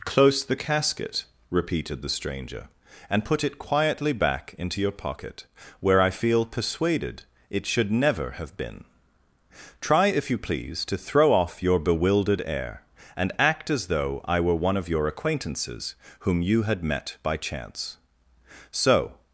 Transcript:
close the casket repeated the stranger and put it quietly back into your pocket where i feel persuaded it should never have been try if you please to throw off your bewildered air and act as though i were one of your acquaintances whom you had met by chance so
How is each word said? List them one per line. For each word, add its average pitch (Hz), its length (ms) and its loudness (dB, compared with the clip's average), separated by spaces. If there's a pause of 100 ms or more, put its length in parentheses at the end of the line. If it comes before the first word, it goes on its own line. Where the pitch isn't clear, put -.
close 139 400 4
the 135 120 -2
casket - 680 -4 (260)
repeated 80 500 -2
the 67 80 -8
stranger 67 640 -8 (400)
and 208 160 0
put 156 180 0
it 143 140 -2
quietly 147 560 0
back 76 440 -2
into 90 220 -6
your 98 140 0
pocket - 520 -10 (360)
where 95 180 6
i 92 100 6
feel 117 360 2
persuaded 113 800 -4 (260)
it 98 160 -4
should 107 260 0
never 110 400 0
have 76 240 -12
been 55 300 -10 (960)
try 175 260 4
if - 220 0
you 123 80 0
please 71 480 -4
to 98 120 -4
throw 147 360 4
off 90 280 2
your 90 180 4
bewildered 92 680 2
air 65 380 -6 (340)
and 92 200 0
act 156 320 0
as 123 180 -2
though 71 360 -2
i 87 160 0
were 87 160 2
one 92 220 0
of 85 100 -4
your 78 180 0
acquaintances 76 920 -6 (240)
whom 87 220 2
you 107 200 2
had 104 200 -2
met 73 400 -4
by 78 140 -2
chance - 640 -10 (720)
so - 480 2 (140)